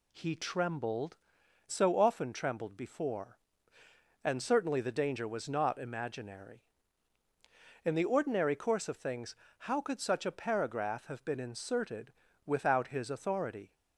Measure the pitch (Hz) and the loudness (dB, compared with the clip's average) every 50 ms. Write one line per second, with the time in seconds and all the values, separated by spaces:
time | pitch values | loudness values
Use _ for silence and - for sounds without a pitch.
0 | _ _ _ - - 165 160 - - - - 180 175 175 165 147 117 113 110 117 | _ _ _ -6 -4 -4 -4 -2 -6 -2 2 2 2 2 2 -2 -2 -2 -2 -2
1 | 135 165 - _ _ _ _ _ _ _ _ _ _ - - - 202 180 180 190 | -4 -6 -8 _ _ _ _ _ _ _ _ _ _ -10 2 4 6 6 8 8
2 | 202 233 226 - 165 123 107 - - 139 120 104 113 101 101 101 127 - - - | 6 6 6 2 -4 -4 -4 -2 -2 -2 -2 -2 -6 -8 -8 -10 -10 -10 -6 -4
3 | 170 139 113 101 98 - - _ _ _ _ _ _ _ _ - - - - _ | -2 -2 -2 -2 -6 -10 -14 _ _ _ _ _ _ _ _ -20 -20 -20 -20 _
4 | _ _ _ _ _ 151 135 127 - - 240 233 185 165 147 131 113 123 117 151 | _ _ _ _ _ -2 -2 0 2 4 2 4 4 2 0 2 0 0 0 2
5 | 143 143 135 113 117 107 113 113 - 143 139 147 156 131 123 - 135 123 117 113 | 2 2 0 -2 -4 -4 -4 -6 -6 -2 0 2 2 2 0 -2 -6 -6 -4 -4
6 | 120 120 - - 110 101 98 95 98 107 - 127 _ _ _ _ _ _ _ _ | -6 -6 -6 -10 -10 -10 -12 -14 -14 -18 -18 -20 _ _ _ _ _ _ _ _
7 | _ _ _ _ _ _ _ _ - _ _ - - - - - _ 170 156 160 | _ _ _ _ _ _ _ _ -20 _ _ -20 -20 -20 -20 -2 _ 0 2 2
8 | 175 - 240 277 302 294 233 196 165 143 147 - - 233 220 202 - - 135 - | 2 4 4 2 2 2 2 2 4 2 2 0 2 0 0 0 0 -6 -8 -4
9 | - 139 123 120 117 - - _ - - _ _ - - 254 285 277 - 262 - | -4 -4 -4 -4 -8 -12 -14 _ -20 -20 _ _ -4 -2 -2 -2 -2 -4 -6 -4
10 | - - 185 170 - 196 - - - 233 226 208 160 117 113 113 104 104 110 123 | 0 0 0 0 0 -6 -6 -4 -2 0 0 2 0 0 0 -2 -2 -2 -2 -4
11 | - - 143 123 _ 160 143 127 127 120 117 - - - 247 240 226 - 117 104 | -6 -10 -12 -8 _ -4 -4 -4 -4 -8 -8 -10 -4 -2 -2 -2 -2 -2 -6 -10
12 | 120 - _ _ _ _ _ _ _ - 143 139 - 147 135 131 123 - 143 135 | -10 -14 _ _ _ _ _ _ _ 0 0 4 6 6 6 6 4 0 -4 -4
13 | 120 107 139 - - 196 190 196 165 117 104 104 101 98 _ _ _ _ _ | -4 -4 -6 -4 -2 -2 -2 -2 -2 -4 -6 -10 -14 -16 _ _ _ _ _